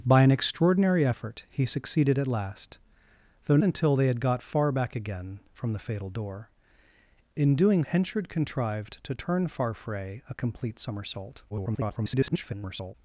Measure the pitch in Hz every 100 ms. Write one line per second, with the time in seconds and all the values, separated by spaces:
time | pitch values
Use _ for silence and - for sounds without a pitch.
0 | 120 131 135 135 - - 170 185 190 180
1 | 135 117 110 - - - 127 - - 160
2 | 139 135 135 117 98 - - - _ _
3 | _ _ _ _ - 147 196 - 156 135
4 | 135 120 131 123 - 151 147 131 120 120
5 | 104 92 95 98 _ - 117 107 - 104
6 | 95 98 104 98 107 _ _ _ _ _
7 | _ _ _ - 143 135 196 190 143 175
8 | 185 214 180 165 151 - 113 107 104 -
9 | - 131 - 180 175 - 120 110 - 101
10 | 95 104 - - 123 - 117 - - 101
11 | 101 101 98 - _ 107 98 107 107 107
12 | 107 123 135 135 - 101 98 - 95 110